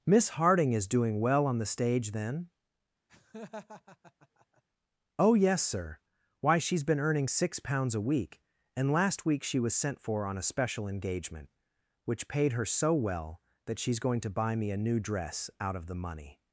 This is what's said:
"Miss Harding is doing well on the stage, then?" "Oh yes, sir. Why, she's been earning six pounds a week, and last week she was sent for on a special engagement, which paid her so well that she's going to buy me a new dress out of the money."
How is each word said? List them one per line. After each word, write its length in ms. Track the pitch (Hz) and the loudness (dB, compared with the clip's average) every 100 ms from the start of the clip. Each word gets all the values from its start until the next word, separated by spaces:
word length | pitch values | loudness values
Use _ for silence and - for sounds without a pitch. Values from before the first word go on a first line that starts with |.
"Miss 240 | - 214 - | 6 4 4
Harding 440 | - 170 185 143 | 2 4 6 4
is 140 | 113 98 | 2 2
doing 320 | 123 113 104 | 2 2 2
well 260 | 117 143 | 2 4
on 140 | 143 120 | 2 0
the 60 | |
stage, 460 | 107 - 120 123 107 | -2 -2 0 0 -2
then?" 380 | 107 107 151 175 _ _ _ _ _ _ - _ 220 220 214 208 214 - 185 160 _ 143 _ _ _ _ _ _ _ _ - | -6 -4 -6 -10 _ _ _ _ _ _ -20 _ -16 -14 -14 -16 -20 -20 -20 -20 _ _ _ _ _ _ _ _ _ _ 2
"Oh 160 | 196 | 6
yes, 260 | 233 190 190 | 6 6 4
sir. 380 | - 98 82 78 _ _ _ _ | 0 -4 -6 -12 _ _ _ _
Why, 180 | 139 165 | 2 2
she's 280 | - 175 | 2 0
been 160 | 147 147 | 2 2
earning 260 | 151 151 | 2 2
six 340 | 135 - 175 - | 0 0 -2 -2
pounds 360 | - 139 131 | -4 -2 0
a 60 | 110 | 0
week, 400 | 110 147 85 - _ _ _ | 0 0 -2 -10 _ _ _
and 160 | - 135 | -2 0
last 340 | 156 196 - | 2 0 0
week 180 | 160 143 | 0 0
she 160 | - 135 | 0 0
was 140 | 117 | 0
sent 260 | - 147 - | 0 -2 -4
for 260 | - 107 | -4 -2
on 120 | 101 95 | -2 -2
a 60 | |
special 440 | - - 123 - 101 | -4 -2 -2 -2 -6
engagement, 640 | 98 95 92 - 78 69 _ _ _ _ _ | -4 -4 -4 -6 -12 -16 _ _ _ _ _
which 220 | - 117 - | -6 -6 -4
paid 240 | 143 147 | 0 0
her 140 | 120 | 0
so 280 | 110 - 156 | -2 0 0
well 480 | 165 107 87 78 82 _ _ | 2 0 -2 -6 -14 _ _
that 140 | - 110 | -10 -6
she's 200 | - 117 | -2 0
going 220 | 131 120 | 0 0
to 80 | 110 | -2
buy 260 | 98 110 | -2 -2
me 140 | 113 104 | 0 -2
a 80 | 98 | -2
new 220 | 110 117 | 0 0
dress 500 | 101 104 80 - - _ | -2 -4 -4 -8 -10 _
out 160 | 98 | -6
of 120 | 92 82 | -6 -6
the 80 | |
money." 440 | 90 87 78 73 - _ | -6 -6 -8 -14 -20 _